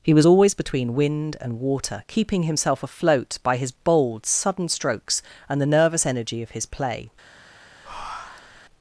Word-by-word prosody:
He 160 - +3
was 155 +1 +7
always 195 +3 +8
between 130 -9 -4
wind 150 +1 -1
and 120 -3 -8
water, 135 0 -4
keeping 210 -5 -1
himself 150 -4 0
afloat 145 -1 0
by 125 0 +1
his 130 0 -5
bold, 130 -7 0
sudden 190 -4 0
strokes - - -1 0.3
and 140 0 -1
the - - +1
nervous 160 +2 +4
energy 115 -4 -4
of 115 - -12
his 115 -1 -5
play. - - -7
145 Hz, 150 wpm, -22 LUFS, 125-165 Hz, 0.3 s, always